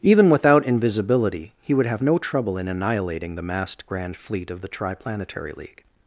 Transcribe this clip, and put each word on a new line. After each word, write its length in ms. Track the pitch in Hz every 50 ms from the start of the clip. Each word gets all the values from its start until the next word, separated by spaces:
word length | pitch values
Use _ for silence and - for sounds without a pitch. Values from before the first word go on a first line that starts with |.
| -
Even 260 | 170 214 208 208 180
without 360 | 151 139 - 143 147 147 -
invisibility 880 | 131 123 117 117 117 104 107 98 101 123 127 113 101 - 82 80 - _ _
he 120 | _ - 143
would 120 | 135 127
have 180 | 117 117 110
no 160 | 131 143 165
trouble 400 | 170 - - - 139 117 104 92
in 120 | 92 90 92
annihilating 640 | 92 92 95 107 117 104 95 90 82 82 85 85 85
the 60 | 87
massed 460 | 85 87 90 95 95 - - - -
Grand 300 | _ 101 92 90 90 92
Fleet 340 | - - - 107 95 90 -
of 120 | 90 90
the 60 | 95
Triplanetary 880 | 98 - - 104 92 95 _ - 117 107 101 92 - - - 80 76 78
League. 260 | - 76 - _ - _ _ _ _ _